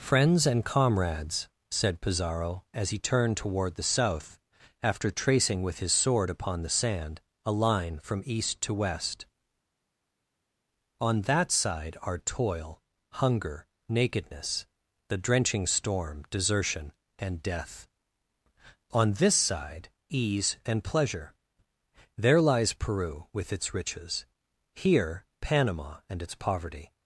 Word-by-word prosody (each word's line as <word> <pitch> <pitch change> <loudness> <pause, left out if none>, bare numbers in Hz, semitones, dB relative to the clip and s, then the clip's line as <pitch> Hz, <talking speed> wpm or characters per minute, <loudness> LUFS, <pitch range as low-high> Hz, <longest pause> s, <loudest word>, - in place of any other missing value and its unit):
"Friends 150 +5 +6
and 120 -6 +3
comrades," 90 - +1 0.2
said 85 -2 0
Pizarro, 85 -1 -3
as 100 -4 -2
he 105 - -3
turned 115 0 +2
toward 95 -3 -2
the - - 0
south, - - 0 0.4
after - - +1
tracing 120 -8 +3
with 90 -2 -4
his 90 -3 +2
sword 115 -8 +4
upon 90 -1 -5
the 80 - +1
sand 85 -10 -1 0.3
a 110 - 0
line 105 -7 +1
from 95 +3 -5
east 110 -2 -2
to 110 - 0
west, 100 -5 -3 1.8
"on 115 -2 +2
that - - +2
side 80 0 +1
are 90 -1 -4
toil, 85 - -3 0.3
hunger, 95 - -1 0.2
nakedness, 120 +2 -1 0.4
the 100 - -2
drenching 115 -1 +2
storm, 85 -6 0
desertion, 95 -6 0 0.3
and 90 -4 -6
death; - - -7 1.0
on 115 -3 +4
this 195 - +5
side, - - +1 0.2
ease 100 -6 0
and 110 -3 -2
pleasure. 140 +9 -1 0.8
There 130 +10 +6
lies 125 -9 +4
Peru 85 -7 -5
with - - -6
its - - -3
riches: - - -4 0.5
here, 100 - +2
Panama 90 - 0
and 90 -3 -8
its 85 - -9
poverty. 85 -7 -5
100 Hz, 120 wpm, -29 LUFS, 85-115 Hz, 1.8 s, Friends